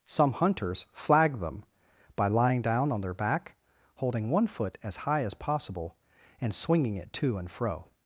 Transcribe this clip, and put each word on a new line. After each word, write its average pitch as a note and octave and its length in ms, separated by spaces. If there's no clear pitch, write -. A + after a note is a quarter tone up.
Some C#3+ 280
hunters A#2 600
"flag" D3+ 460
them E2+ 240
by G2+ 120
lying B2 340
down A#2+ 300
on G#2+ 100
their F#2 120
back, G#2+ 420
holding A#2 340
one G3+ 180
foot - 340
as G#2 160
high D3 260
as G2+ 100
possible, F#2 640
and A#2 160
swinging C#3+ 400
it - 180
to B2 240
and F2+ 120
fro. F2+ 420